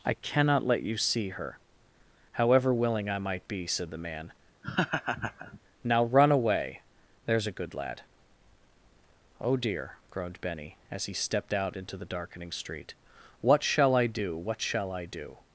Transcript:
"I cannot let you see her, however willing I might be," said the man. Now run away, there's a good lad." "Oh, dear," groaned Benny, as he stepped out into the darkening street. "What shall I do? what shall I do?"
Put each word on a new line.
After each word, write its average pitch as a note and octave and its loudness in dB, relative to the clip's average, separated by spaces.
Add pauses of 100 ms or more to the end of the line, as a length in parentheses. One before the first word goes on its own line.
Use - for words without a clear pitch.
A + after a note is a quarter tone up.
"I B2 0
cannot C#3+ 2
let A#2+ 4
you G#2 -4
see G#2+ 0
her, D#2 -8 (720)
however B2+ 6
willing A#2 2
I G2+ 0
might F#2+ -4
be," F#2 -4
said E2+ -4
the E2 -8
man. E2 -8 (1500)
Now A#2+ 4
run C3+ 6
away, G#2 2 (420)
there's A2+ 2
a G2+ -4
good E2+ -6
lad." C2+ -6 (1400)
"Oh, B2 2
dear," G2+ -4 (140)
groaned F2+ -8
Benny, D#2 -8 (120)
as G2 -6
he G2 -8
stepped - -2
out G2 0
into F#2+ -8
the F#2 -10
darkening F2 -8
street. - -10 (440)
"What C3+ 4
shall C3+ 4
I B2 4
do? G#2 -2
what G2 -6
shall G2 -2
I F2+ -6
do?" D#2+ -10 (160)